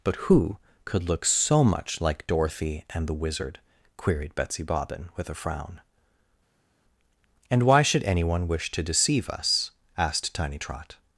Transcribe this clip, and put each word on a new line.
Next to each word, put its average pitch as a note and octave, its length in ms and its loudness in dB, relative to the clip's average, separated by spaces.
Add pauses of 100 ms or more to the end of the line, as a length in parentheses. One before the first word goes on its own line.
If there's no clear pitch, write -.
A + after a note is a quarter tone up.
"But F#2+ 120 -2 (120)
who G2+ 300 4 (260)
could F2 240 -4
look E2+ 180 -2
so - 380 4
much - 380 0
like D#2 260 -2
Dorothy D#2+ 640 -2
and E2 180 -4
the D#2+ 60 -4
Wizard?" D#2 460 -6 (380)
queried D2+ 360 -2
Betsy C#2 300 -4
Bobbin D#2+ 520 -4
with - 140 -8
a D#2 60 -6
frown. E2 440 -8 (1700)
"And B2 120 6
why C3+ 200 8
should D3 220 2
anyone F2 420 2
wish E2 260 -2
to F2+ 100 -4
deceive E2 480 0
us?" - 400 -2 (260)
asked - 380 -2
tiny D2 240 -4
Trot. - 400 -12 (200)